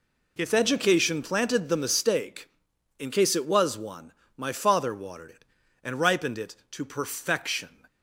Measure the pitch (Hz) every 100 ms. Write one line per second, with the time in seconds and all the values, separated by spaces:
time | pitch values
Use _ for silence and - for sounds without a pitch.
0 | _ _ _ - 165 220 226 269 202 175
1 | - 160 131 190 240 240 151 165 131 -
2 | 226 175 95 - - _ _ _ _ _
3 | 135 196 190 170 139 202 170 107 107 87
4 | 82 _ _ - 131 135 208 190 131 101
5 | 95 85 82 - _ _ _ _ 123 131
6 | 170 185 151 110 104 - _ - 139 143
7 | 135 - - 160 - - 90 _ _ _